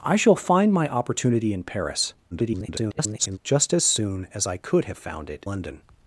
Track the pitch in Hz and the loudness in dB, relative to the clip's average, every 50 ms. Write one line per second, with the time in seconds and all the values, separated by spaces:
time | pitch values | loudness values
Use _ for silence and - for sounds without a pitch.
0 | - 135 180 214 - 233 185 - - - 180 185 202 214 196 175 156 143 123 123 | 2 2 2 4 6 6 6 6 4 4 4 4 6 4 4 2 0 0 0 -2
1 | 120 - 117 - - 123 117 113 110 110 101 92 87 - - 104 85 71 69 - | -2 -2 -4 0 2 2 2 2 2 0 -2 -2 -6 -6 -4 -4 -4 -4 -2 -4
2 | - - - _ _ _ 87 85 120 110 110 92 104 - 85 - 113 107 - - | -4 -4 -6 _ _ _ -4 -4 -2 -2 -2 -4 -6 -6 -4 -4 -4 -4 -2 -4
3 | - 104 107 - - 101 95 92 _ - 135 143 - - 180 170 - - - - | -4 -4 -2 -4 -4 -4 -4 -10 _ 0 2 2 4 2 2 2 2 2 0 0
4 | 107 101 95 95 92 - - 101 - 98 90 90 - - - 180 - - - - | -2 -2 -4 -6 -8 -8 -6 -4 -4 -4 -4 -6 -4 0 0 0 0 0 -10 -10
5 | - - 80 80 76 - 73 - - 98 101 98 82 67 69 73 _ _ - _ | -10 -10 -10 -10 -10 -10 -12 -10 -8 -6 -6 -6 -6 -8 -12 -14 _ _ -20 _
6 | _ | _